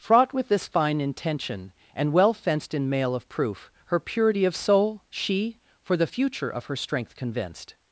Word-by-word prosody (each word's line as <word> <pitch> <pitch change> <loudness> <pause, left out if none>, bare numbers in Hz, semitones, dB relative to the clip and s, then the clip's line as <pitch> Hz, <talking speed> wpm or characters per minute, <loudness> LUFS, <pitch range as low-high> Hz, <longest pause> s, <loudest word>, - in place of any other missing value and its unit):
Fraught 250 +5 +7
with 260 -1 -2
this 205 -2 +2
fine 150 -1 +1
intention, 140 - -4 0.2
and 145 +2 0
well 190 +7 +6
fenced 155 -9 -2
In 140 -3 -1
mail 135 -2 0
of 125 - -6
proof, 100 -5 -4
her 175 -1 +1
purity 220 +2 +2
of 185 -3 +1
soul, 205 0 +3
She, 215 +4 -2 0.2
for 185 - +1
the 165 -1 +2
future 245 - -2
of 120 - -7
her 140 - -5
strength 125 -2 -4
convinced. 115 - -7
160 Hz, 180 wpm, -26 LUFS, 135-210 Hz, 0.2 s, Fraught